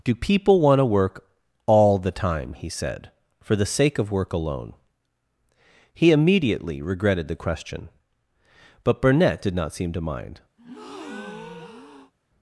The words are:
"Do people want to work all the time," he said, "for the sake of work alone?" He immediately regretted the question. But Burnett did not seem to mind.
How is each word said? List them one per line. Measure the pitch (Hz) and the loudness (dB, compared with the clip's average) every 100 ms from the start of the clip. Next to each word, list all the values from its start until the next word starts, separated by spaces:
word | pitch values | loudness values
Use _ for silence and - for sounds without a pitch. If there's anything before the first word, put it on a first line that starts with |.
"Do | - | -2
people | 113 - 202 202 190 | -4 0 0 4 4
want | 147 135 | 6 4
to | |
work | 131 101 95 - _ _ _ _ - | 4 2 0 -4 _ _ _ _ 2
all | 107 104 98 | 6 6 4
the | 92 | -2
time," | - 92 80 64 | -2 -4 -4 -8
he | 73 82 | -12 -12
said, | - 69 - - _ _ _ | -8 -8 -8 -16 _ _ _
"for | - | -2
the | 104 101 | 0 0
sake | - 147 - | 2 0 0
of | 101 | -2
work | 98 92 | -4 -2
alone?" | 85 80 67 57 - _ _ _ _ _ _ _ _ _ _ _ | -4 -4 -6 -10 -18 _ _ _ _ _ _ _ _ _ _ _
He | - 165 | 2 4
immediately | 151 160 196 127 - 85 71 | 6 4 4 2 -2 -4 -8
regretted | 76 92 101 90 76 | -6 0 0 0 -4
the | |
question. | 82 - 80 - - - _ _ _ _ _ _ _ - _ | -6 -4 -6 -8 -14 -14 _ _ _ _ _ _ _ -20 _
But | - 117 | -2 2
Burnett | 131 139 180 80 | 2 4 2 0
did | 101 | -4
not | 90 76 | -2 -6
seem | - 87 | -6 -6
to | 87 | -4
mind. | 80 65 50 - _ _ 240 415 - 392 302 208 202 214 165 175 202 233 277 285 269 _ _ _ | -6 -8 -12 -20 _ _ -20 -20 -18 -16 -16 -14 -14 -16 -16 -18 -18 -20 -20 -20 -20 _ _ _